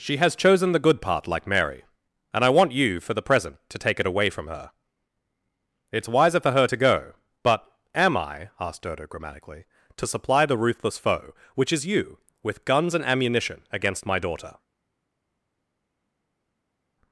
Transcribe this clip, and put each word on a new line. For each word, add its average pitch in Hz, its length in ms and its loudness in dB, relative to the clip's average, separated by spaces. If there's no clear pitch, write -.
She 143 140 -4
has 165 180 2
chosen 185 360 4
the 156 140 0
good 156 140 4
part 85 280 -2
like 85 180 -4
Mary, 80 380 0
and 113 100 2
I 127 60 6
want 160 220 6
you 120 280 0
for - 140 -6
the 104 80 -2
present 90 360 0
to - 80 -14
take - 240 -2
it 101 60 0
away 98 240 0
from 78 180 -10
her. 71 220 -12
It's 110 160 -6
wiser 165 320 2
for 139 120 0
her 131 140 4
to 123 100 -2
go, 110 380 0
but 113 200 2
am 165 220 2
I," 76 320 -8
asked 85 220 -8
Dodo 78 260 -10
grammatically, 76 560 -16
"to - 100 -6
supply 131 400 0
the 139 120 -2
ruthless 113 400 -2
foe, - 360 -2
which 131 160 0
is 147 140 -2
you, - 320 -2
with - 220 -8
guns 160 280 2
and 156 120 -2
ammunition 120 680 -2
against 98 340 -4
my 95 140 0
daughter?" 85 380 -8